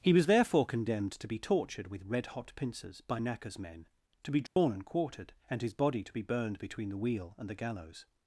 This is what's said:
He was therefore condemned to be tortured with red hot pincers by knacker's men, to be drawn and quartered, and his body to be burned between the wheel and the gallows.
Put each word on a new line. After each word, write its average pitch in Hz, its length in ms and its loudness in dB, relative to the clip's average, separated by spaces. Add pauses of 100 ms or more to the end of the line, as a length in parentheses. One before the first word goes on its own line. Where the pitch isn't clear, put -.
He 185 120 8
was 170 120 8
therefore 180 400 6
condemned 107 480 0
to - 140 -12
be 110 100 -4
tortured 110 500 0
with 95 180 -8
red 120 220 -2
hot - 280 -12
pincers - 460 -8
by 117 180 -4
knacker's 113 400 -4
men, 82 280 -12 (360)
to - 80 -8
be 143 100 4
drawn 147 320 2
and 98 120 -6
quartered, - 500 -4 (160)
and 120 100 -2
his 117 140 -2
body 131 300 2
to - 80 -14
be 113 100 -4
burned 113 380 -2
between 101 300 -6
the 98 60 -6
wheel 104 400 -2
and 104 140 -10
the 104 60 -6
gallows. 92 500 -8 (220)